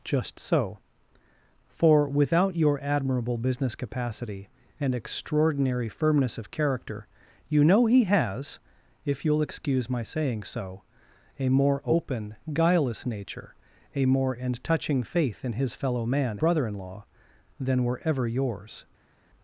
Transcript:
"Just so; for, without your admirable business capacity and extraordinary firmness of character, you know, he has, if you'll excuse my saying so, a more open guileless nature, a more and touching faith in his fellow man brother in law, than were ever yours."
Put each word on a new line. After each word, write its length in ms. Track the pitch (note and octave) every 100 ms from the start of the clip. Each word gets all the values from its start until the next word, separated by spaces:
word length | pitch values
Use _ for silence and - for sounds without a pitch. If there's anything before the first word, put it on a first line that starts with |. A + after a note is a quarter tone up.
"Just 360 | - C3+ - -
so; 400 | - D#3+ G2+ G2 _ _ _ _ _ _ _ _ _
for, 400 | - E3 D3+ D3
without 480 | C#3+ C#3+ E3+ G3
your 260 | E3 D3+ C#3+
admirable 560 | C#3+ D3 C3+ B2+ A#2 A#2+
business 380 | B2 B2 C3
capacity 760 | - A#2 B2+ A#2+ - G#2+ G2 G2 _ _ _
and 160 | C#3
extraordinary 920 | B2 - - - D3+ D#3+ C#3+ C3 B2 A#2
firmness 500 | - D#3 D3+ B2+ -
of 100 | A2
character, 580 | - D3 B2+ - G#2+ - _ _ _ _
you 160 | D3+
know, 220 | D3 G#3
he 200 | A#3 B3+
has, 520 | F#3+ F#3+ A2 G2+ C#3+ - _ _ _ _
if 180 | D3 C#3
you'll 200 | D#3 D3+
excuse 480 | D3+ - - C3 A#2+
my 100 | B2
saying 420 | A2+ D#3 D3+ A2
so, 380 | G2 A#2 F#2+ F#2 _ _ _ _ _ -
a 100 | C3
more 320 | C3+ C#3 C#3
open 500 | - E3 - A#2+ G#2+ A2 -
guileless 540 | D3+ E3 F3+ C3+ A2+
nature, 500 | B2+ G#2+ G2+ - - - _ _ _
a 120 | C#3+
more 280 | C3 C3 C3 A#2+
and 280 | B2+ A#2+
touching 400 | - B2+ - C3+
faith 400 | A#2+ F3 C#3 -
in 100 | B2+
his 220 | G#2+ C3 -
fellow 300 | C3+ B2 A#2
man 340 | C3+ B2+ G#2
brother 260 | D#3+ E3
in 100 | A#2
law, 300 | G2+ F#2 G2 - _ _ _ _ _
than 260 | C3 B2+
were 160 | A#2+ B2
ever 240 | - C3+ A#2+
yours." 600 | A#2 C3+ F#2+ G#2 - - _ _ _ _ _